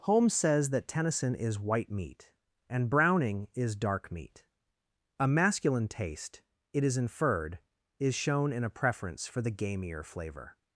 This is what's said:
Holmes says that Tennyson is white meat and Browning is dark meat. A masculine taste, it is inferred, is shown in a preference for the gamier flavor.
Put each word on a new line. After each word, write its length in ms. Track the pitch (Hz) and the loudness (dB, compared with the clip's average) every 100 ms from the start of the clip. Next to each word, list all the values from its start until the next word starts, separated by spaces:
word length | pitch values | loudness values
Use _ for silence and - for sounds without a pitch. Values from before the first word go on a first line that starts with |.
Holmes 280 | - 220 240 | 4 6 6
says 380 | - 160 147 143 | 4 4 4 2
that 160 | 135 - | -2 -2
Tennyson 480 | 160 165 - 127 | -2 -2 0 -2
is 240 | 127 113 104 | -2 -2 -2
white 320 | 104 113 - | 0 0 0
meat 420 | 101 78 - - _ _ _ _ | -6 -6 -12 -20 _ _ _ _
and 220 | 123 120 | -2 2
Browning 600 | 139 165 185 120 101 101 | 4 4 4 2 -2 -6
is 220 | - 120 | -4 -4
dark 360 | 101 107 98 - | 0 -2 -2 -4
meat. 360 | 85 71 - _ _ _ _ _ _ _ - | -10 -10 -20 _ _ _ _ _ _ _ 0
A 80 | 135 | 2
masculine 600 | 151 190 202 151 127 107 | 4 2 2 0 0 -2
taste, 540 | - 90 76 - - _ _ _ | -4 -6 -6 -12 -18 _ _ _
it 100 | 147 | 0
is 140 | 139 127 | 0 0
inferred, 640 | 120 - 151 92 78 87 _ _ _ _ | -2 0 0 0 -2 -10 _ _ _ _
is 160 | 135 | -2
shown 360 | 123 - 143 147 | 0 0 0 0
in 120 | 120 | 0
a 60 | 113 | -4
preference 560 | - 131 - 92 78 - | 0 0 0 -6 -8 -6
for 160 | 127 | -2
the 80 | 117 | -4
gamier 520 | 104 101 98 90 80 | -2 -2 -2 -4 -8
flavor. 540 | 78 90 80 71 62 - _ | -8 -8 -8 -10 -16 -20 _